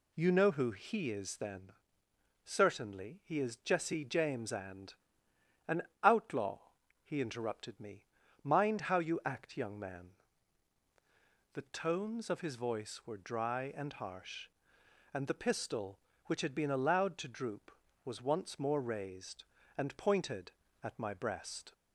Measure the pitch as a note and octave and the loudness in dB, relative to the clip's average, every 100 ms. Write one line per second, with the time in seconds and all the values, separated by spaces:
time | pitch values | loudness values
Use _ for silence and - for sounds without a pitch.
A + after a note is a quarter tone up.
0 | _ - F3 F3+ G3+ D#3 B2 G2+ - A3 | _ 2 6 8 6 6 0 0 -6 -2
1 | C#3+ G2+ F#2+ - G#2+ F#2+ F#2 - _ _ | -2 -2 -4 -6 -6 -6 -14 -20 _ _
2 | _ _ _ _ - - A3+ - A2 G2 | _ _ _ _ -8 6 6 6 -8 -8
3 | G2+ F3+ _ D#3 B2+ A2+ - F3 - E3 | -10 -14 _ -2 -2 -4 0 2 2 -4
4 | C3+ E3+ D#3 B2+ A2 G#2+ F#2+ F#2+ G2 - | 0 2 2 0 -2 -4 -6 -10 -14 -18
5 | _ _ _ _ _ _ - E3 - _ | _ _ _ _ _ _ -2 -2 -2 _
6 | G3+ A3+ - C3+ G2+ G2 - _ _ _ | 8 8 4 -2 -2 -4 -16 _ _ _
7 | _ D3 A#2 A#2 A2 - - G#2+ G#2 G2+ | _ -2 -2 -2 -4 -4 -10 -12 -14 -14
8 | _ _ _ _ C#3 D#3+ G#3+ G#3+ D3 F#3 | _ _ _ _ 4 6 6 2 2 2
9 | D#3+ E3 D3 C3 - - A2 G#2 F#2+ F2+ | 2 0 -2 -6 -8 -6 -6 -4 -8 -8
10 | F2+ F#2+ _ _ _ _ _ _ _ _ | -16 _ _ _ _ _ _ _ _ _
11 | _ _ _ _ _ - - - D#3+ F3 | _ _ _ _ _ -12 -10 -4 0 0
12 | G#3+ A3+ G#3+ F3 E3 A#2+ A#2+ A2 G#2+ - | -2 -6 -4 -2 -2 -2 -2 -2 -4 -12
13 | - G#2+ F2+ A#2 A2+ B2 C3+ D3 C#3+ - | -10 -10 -4 -2 0 -2 -4 -6 -8 -6
14 | G#2 F#2 - - - _ _ _ _ _ | -8 -8 -12 -12 -14 _ _ _ _ _
15 | _ C#3 C3+ E3 A#3+ A3 - B2 G2 G2 | _ -6 -2 0 0 0 -2 -4 -4 -10
16 | _ _ - E3 D#3+ C3+ D3 C3+ C3+ F3+ | _ _ -4 -2 0 0 2 2 4 4
17 | G3 E3 C3+ A2+ B2+ G2+ - - _ _ | 4 -2 -12 -4 -4 -4 -14 -20 _ _
18 | - G#2+ B2 D#3+ - - C#3 D3 A#2+ G#2+ | -10 -4 0 0 -2 -4 0 0 0 -2
19 | F#2+ F#2 F#2 - - _ - - C#3 - | -4 -10 -14 -16 -20 _ -10 -4 -4 0
20 | G#3 G3 E3 G#2 - _ _ _ A2+ - | 2 2 0 -8 -8 _ _ _ -10 -4
21 | A2 G2 A#2 F2+ - - - _ _ | -6 -2 -2 -2 -8 -14 -14 _ _